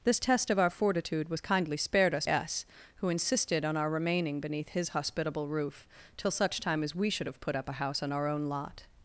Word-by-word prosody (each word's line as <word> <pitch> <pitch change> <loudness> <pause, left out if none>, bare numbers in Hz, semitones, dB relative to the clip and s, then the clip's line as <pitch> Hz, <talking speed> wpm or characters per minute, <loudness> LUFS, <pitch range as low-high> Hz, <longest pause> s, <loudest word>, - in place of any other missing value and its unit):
This 240 -1 +4
test 255 -2 +3
of 215 - +3
our 180 -2 +5
fortitude 170 -5 0
was 160 -1 -3
kindly 175 -6 +1
spared 190 +4 +4
us - - 0
S, - - 0 0.3
who 185 - -1
insisted 170 -2 +2
on 155 0 0
our 155 0 +1
remaining 160 -2 0
beneath 150 +1 -5
his 175 -2 -2
hospitable 150 0 -2
roof 150 -1 -4 0.3
till 200 - -1
such 195 0 +1
time 160 -3 0
as 150 +1 -3
we 205 +4 +1
should 180 -5 -1
have 130 -2 -9
put 150 - -3
up 135 0 -4
a - - -4
house 140 +1 -2
on 145 - -2
our 145 +1 -1
own 150 0 -1
lot. 145 0 -6
155 Hz, 225 wpm, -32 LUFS, 150-180 Hz, 0.3 s, our